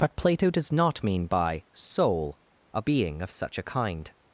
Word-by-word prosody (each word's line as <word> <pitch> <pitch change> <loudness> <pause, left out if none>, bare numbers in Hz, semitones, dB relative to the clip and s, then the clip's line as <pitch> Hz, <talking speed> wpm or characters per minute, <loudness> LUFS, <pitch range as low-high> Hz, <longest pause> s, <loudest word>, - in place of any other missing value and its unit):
But 150 - +3
Plato 175 +1 +4
does 170 -4 0
not 165 +1 +3
mean 95 -5 0
by" 85 -3 0
soul" 75 -3 0 0.3
a 110 - -1
being 110 - +1
of 95 +1 -6
such - - -5
a - - -3
kind. 80 -2 -4
100 Hz, 180 wpm, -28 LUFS, -, 0.3 s, Plato